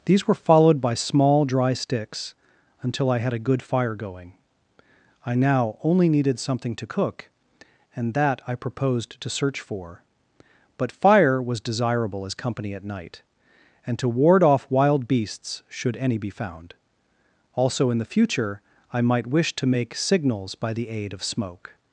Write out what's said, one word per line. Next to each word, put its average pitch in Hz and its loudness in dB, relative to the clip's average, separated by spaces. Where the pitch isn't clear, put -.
These 196 4
were 208 4
followed 160 6
by 120 0
small 143 2
dry 131 0
sticks - -8
until 127 -2
I 123 0
had 120 -2
a 113 -6
good 127 0
fire 123 -2
going. 90 -12
I 123 -4
now 127 2
only 175 4
needed 139 2
something 123 -4
to 107 -10
cook, - -6
and 117 -4
that 143 0
I 123 -4
proposed 123 -4
to 131 -10
search 139 -4
for. 87 -12
But 127 -4
fire 170 6
was 120 -4
desirable 117 -2
as 98 -8
company 104 -6
at 98 -12
night, 101 -12
and 120 -4
to 127 -2
ward 151 4
off 143 4
wild 135 2
beasts - -4
should 117 -6
any 127 -2
be 101 -6
found; 87 -12
also 127 0
in 117 0
the 110 -2
future 113 -2
I 123 0
might 120 2
wish 156 0
to 135 -2
make 123 -2
signals 123 -2
by 113 -6
the 113 -4
aid 107 -8
of 95 -10
smoke. 92 -8